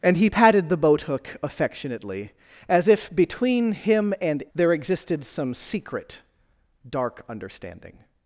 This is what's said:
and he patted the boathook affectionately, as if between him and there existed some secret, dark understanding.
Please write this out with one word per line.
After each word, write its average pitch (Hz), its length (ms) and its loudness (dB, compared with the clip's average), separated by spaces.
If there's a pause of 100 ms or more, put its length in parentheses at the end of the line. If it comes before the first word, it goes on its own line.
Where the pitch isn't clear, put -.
and 180 140 4
he 208 120 4
patted 208 420 4
the 175 80 2
boathook 151 640 0
affectionately, 104 880 -6 (360)
as 175 200 2
if 202 260 2
between 233 600 0
him 208 480 0
and 165 220 -2 (100)
there 170 180 2
existed 160 520 -2
some 127 300 -6
secret, - 680 -10 (680)
dark 123 400 -6
understanding. 92 720 -14 (280)